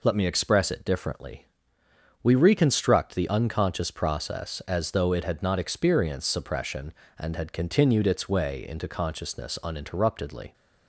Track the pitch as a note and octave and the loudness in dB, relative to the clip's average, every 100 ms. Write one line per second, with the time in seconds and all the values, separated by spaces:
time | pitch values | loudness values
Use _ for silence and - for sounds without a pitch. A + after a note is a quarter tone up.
0 | B2 G#2 F2+ - - G#2 F2+ - - F#2 | 2 2 0 0 4 4 4 -4 -2 -2
1 | - - C2+ A1+ _ _ _ _ _ _ | -2 -8 -12 -14 _ _ _ _ _ _
2 | _ _ A#2+ B2+ F3 F#3+ D3+ - - G2+ | _ _ 2 6 6 6 4 2 4 4
3 | - - - G#2+ A#2 - G2 - G#2 - | 2 -4 0 0 0 2 0 0 -6 -2
4 | D#2+ D2 - G1+ - - - F2+ D#2+ G2 | -2 -2 -6 -8 -8 -12 -4 -4 0 0
5 | F2+ F2+ F2+ D#2+ F#2 F#2+ F2+ - E3+ E3 | 2 0 -2 -2 -2 -2 -4 0 2 4
6 | E2 C#2+ - - - C#2 - C#2 D2 - | 2 -2 -4 -6 -4 -6 -4 -8 -10 -14
7 | - - E2+ D#2+ D#2+ - E2+ - C#3+ A2 | -20 -8 -6 -4 -6 -4 0 4 4 4
8 | G2 F2+ - G2 C#2+ C#2 - D#2+ - - | 2 0 0 0 0 -6 -8 -8 -8 -4
9 | E2 E2 E2 - - - E2 D#2 C#2+ F2 | -4 -4 -10 -10 -10 -8 -8 -8 -8 0
10 | A2 - C#2+ A#1+ G1+ _ _ _ | 0 -2 -10 -10 -14 _ _ _